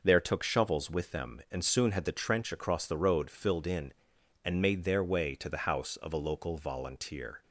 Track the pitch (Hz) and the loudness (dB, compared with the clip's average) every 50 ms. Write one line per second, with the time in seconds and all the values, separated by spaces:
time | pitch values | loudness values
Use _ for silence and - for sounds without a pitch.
0 | - 98 92 87 - - 104 80 - - - - 110 - 82 73 73 - 80 87 | 8 8 6 6 6 2 -2 -2 -2 0 2 2 4 4 2 -2 -2 -2 -4 -4
1 | - - - 76 65 60 58 - - _ - 98 90 - - 127 123 113 95 95 | -4 -4 -6 -6 -6 -8 -10 -16 -14 _ -6 -2 0 2 4 4 4 4 2 0
2 | 82 - 92 - - - 110 113 113 - - - - - 87 80 - - 82 78 | -2 -2 -4 -4 -2 0 0 0 0 -6 -8 -6 0 0 0 0 0 -4 -2 2
3 | 87 95 90 78 71 67 - - - 104 90 82 78 90 92 82 71 67 - _ | 4 4 4 4 0 -2 -8 -2 0 0 0 0 0 -2 -4 -4 -4 -8 -14 _
4 | _ _ _ _ _ _ _ _ _ 90 90 90 95 98 101 92 85 95 95 98 | _ _ _ _ _ _ _ _ _ -2 0 4 4 2 2 2 0 0 0 0
5 | 92 87 92 87 80 73 69 - - - - - - - 78 67 64 - - - | 2 2 0 0 0 -2 -4 -6 -6 -6 -6 -2 -2 0 0 -2 -2 -6 -10 -8
6 | - 80 80 78 73 78 78 - - 85 82 78 73 71 65 65 65 65 65 - | -6 -4 -4 -2 -2 -2 -4 -2 -4 -6 -6 -4 -4 -6 -6 -4 -6 -8 -8 -10
7 | - - 80 69 60 55 - - _ _ | -10 -10 -8 -8 -10 -10 -12 -16 _ _